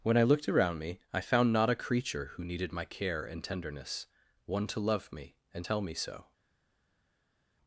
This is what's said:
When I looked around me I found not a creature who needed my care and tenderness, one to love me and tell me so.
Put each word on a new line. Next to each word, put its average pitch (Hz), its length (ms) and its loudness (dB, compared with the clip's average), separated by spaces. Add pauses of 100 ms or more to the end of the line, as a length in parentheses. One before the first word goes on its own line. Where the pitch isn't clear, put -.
When 113 140 4
I 117 60 8
looked 139 260 4
around 92 300 4
me 80 200 -6 (140)
I - 80 0
found 120 320 4
not 113 160 4
a 123 60 2
creature 92 580 -4
who 90 100 -8
needed 87 280 -4
my 87 140 -4
care 87 380 -4
and 82 200 -8
tenderness, 78 640 -6 (380)
one 101 220 0
to - 120 -4
love 104 340 -2
me 73 220 -14 (180)
and 87 100 -6
tell 107 200 -2
me 87 120 -4
so. - 340 -8 (1400)